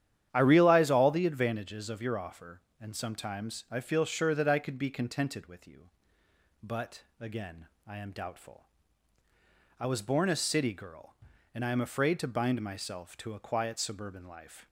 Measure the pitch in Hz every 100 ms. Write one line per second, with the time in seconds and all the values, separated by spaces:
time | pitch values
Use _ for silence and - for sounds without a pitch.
0 | _ _ _ 127 131 160 175 170 151 131
1 | 135 160 180 139 120 110 98 107 104 107
2 | 120 110 85 - 87 90 _ _ 107 98
3 | 113 107 107 98 110 - - 120 - 160
4 | 151 - 160 147 147 147 147 131 139 -
5 | 120 - 139 104 87 87 - 67 85 _
6 | _ _ _ _ _ _ 107 117 - -
7 | _ _ 113 110 95 82 80 _ 107 104
8 | 101 95 90 87 - - _ _ _ _
9 | _ _ _ _ _ _ _ _ 123 123
10 | 107 143 190 156 - 156 127 95 92 80
11 | - _ - _ _ 117 120 123 117 -
12 | 139 170 135 113 123 123 104 95 - 92
13 | 87 - 117 104 - 117 113 113 - 104
14 | 104 92 90 85 80 - -